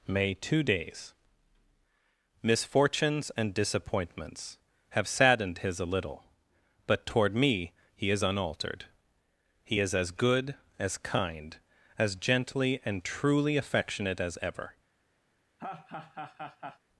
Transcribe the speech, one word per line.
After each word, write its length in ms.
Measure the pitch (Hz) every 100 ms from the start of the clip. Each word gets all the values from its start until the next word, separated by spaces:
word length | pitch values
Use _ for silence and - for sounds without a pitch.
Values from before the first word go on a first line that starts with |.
| -
May 260 | 98 98
two 300 | 92 - 156
days. 500 | 139 92 78 - - _ _ _ _ _ _ _ _ _ _ _ _ _
Misfortunes 880 | 113 113 - 135 139 - 151 151 - -
and 160 | 110
disappointments 1040 | 95 104 101 - 104 87 - 78 - - - _ _ _
have 180 | 117 101
saddened 520 | - 131 120 95 85
his 200 | 98 87
a 60 |
little, 400 | 87 95 78 - _ _ _ _ _ _ -
but 180 | 107
toward 300 | - 120 101
me 380 | 107 143 101 85 _ _
he 140 | _ 98
is 140 | 101
unaltered. 600 | 98 98 87 73 - - - _ _ _ _ _ _ _
He 160 | - 104
is 160 | 98
as 160 | 95 87
good, 460 | 90 123 127 135 139 _ -
as 180 | 98 -
kind, 600 | - 117 90 80 78 - _ _ _ -
as 180 | 107
gently 680 | 92 - 127 123 139 131 131 117
and 180 | 98
truly 520 | - - 143 143 147 143
affectionate 640 | - 113 - - 98 92
as 180 | 87 -
ever. 340 | 90 - - _ _ _ _ _ _ _ _ _ 196 170 - 160 160 - 151 - 147 _ 139 - _